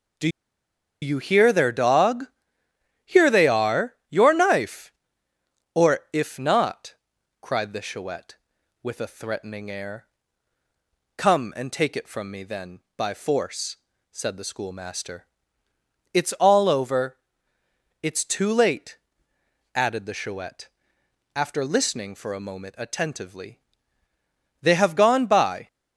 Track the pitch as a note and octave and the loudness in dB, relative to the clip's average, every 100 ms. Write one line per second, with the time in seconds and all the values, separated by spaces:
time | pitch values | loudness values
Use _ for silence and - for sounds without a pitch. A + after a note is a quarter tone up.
0 | _ _ D#3 - _ _ _ _ _ _ | _ _ -4 -4 _ _ _ _ _ _
1 | C#3+ C#3+ - G3 A3+ F#3 B2+ A#2+ A#2+ C#3 | -6 -6 2 4 6 4 2 2 4 6
2 | G3+ B3 C4+ _ _ _ _ _ _ _ | 4 0 -10 _ _ _ _ _ _ _
3 | _ F#4 D#4 G#3+ D3+ A2 G#2+ B2 A#3+ _ | _ 6 6 6 6 4 2 0 -4 _
4 | _ D#3 B3+ E4 F#4+ G3+ G#2 - - _ | _ 4 4 6 4 2 0 -10 -20 _
5 | _ _ _ _ _ _ _ E3 E3 C#3 | _ _ _ _ _ _ _ 2 4 2
6 | _ D#3 D3+ - C3+ A3 C3+ - - _ | _ -4 -4 -4 0 0 0 -6 -20 _
7 | _ _ _ _ - A#2+ G#2 G2+ - A2 | _ _ _ _ -6 -4 -4 -8 -10 -12
8 | F#2 F2 - - _ _ _ _ A#2+ A2+ | -10 -12 -14 -20 _ _ _ _ -12 -8
9 | A2+ - A2+ A2 G#2+ G#2+ G#2 G2+ G2 G#2+ | -12 -10 -8 -8 -8 -14 -12 -12 -12 -14
10 | _ _ _ _ _ _ _ _ _ _ | _ _ _ _ _ _ _ _ _ _
11 | _ - G3+ E3 A2 - C3 - D#3 - | _ -2 0 0 -2 -12 -12 -4 -4 -4
12 | - A2+ G2+ G2 F#2+ G2+ F2+ F2+ _ - | -10 -12 -12 -14 -12 -12 -12 -18 _ -8
13 | G#2+ G2 - C#3 F2+ - - - _ _ | -8 -6 -2 -2 -2 -10 -12 -14 _ _
14 | _ - A#2 G2 G2 - G2 F#2 F2+ F2+ | _ -10 -10 -8 -14 -10 -12 -10 -12 -12
15 | - F2 _ _ _ _ _ _ _ _ | -12 -16 _ _ _ _ _ _ _ _
16 | _ F3+ E3+ - F#3+ G3+ G3 C#3 B2+ C3 | _ -2 -2 2 4 4 4 0 0 -2
17 | B2+ _ _ _ _ _ _ _ _ _ | -2 _ _ _ _ _ _ _ _ _
18 | D#3 - - - G3 A3+ A3 C3 - - | -6 -6 -6 -2 0 2 2 0 -10 -20
19 | _ _ _ _ _ _ _ B2 B2 A2 | _ _ _ _ _ _ _ -2 -2 -2
20 | G2 G#2 - F#2+ F#2 - - _ _ _ | -8 -10 -10 -10 -12 -14 -20 _ _ _
21 | _ _ _ C#3+ C#3+ D3+ C3+ A3+ C4 B2 | _ _ _ -6 -4 -4 -2 0 -2 -6
22 | G2+ G2 A2 G2 G2+ F#2+ F#2+ - A#2 - | -12 -10 -8 -6 -8 -10 -14 -12 -10 -6
23 | D#3+ - F#2 F#2+ G2 A#2+ _ _ _ _ | -6 -6 -14 -12 -16 -18 _ _ _ _
24 | _ _ _ _ _ _ D#3 E3+ G3 D#3+ | _ _ _ _ _ _ 2 4 2 4
25 | G#3+ C4 A#3 G3 G#2 F2+ - _ _ | 4 4 4 4 2 -4 -14 _ _